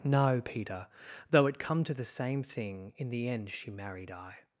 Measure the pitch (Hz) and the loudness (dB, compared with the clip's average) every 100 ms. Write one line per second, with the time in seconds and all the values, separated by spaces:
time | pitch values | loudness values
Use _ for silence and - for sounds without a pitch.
0 | 139 139 135 127 - 117 104 95 - - | 4 6 6 4 -2 -8 -6 -8 -12 -18
1 | - - - 156 139 139 - 160 160 135 | -18 -18 6 6 6 2 -2 0 0 -2
2 | 120 - 127 139 131 - 107 95 95 - | -4 -2 -2 -2 -4 -6 -6 -8 -12 -8
3 | 131 120 120 120 98 - - 101 101 92 | -4 -2 -2 -2 -4 -10 -10 -8 -8 -10
4 | 92 90 92 92 _ _ | -10 -12 -14 -16 _ _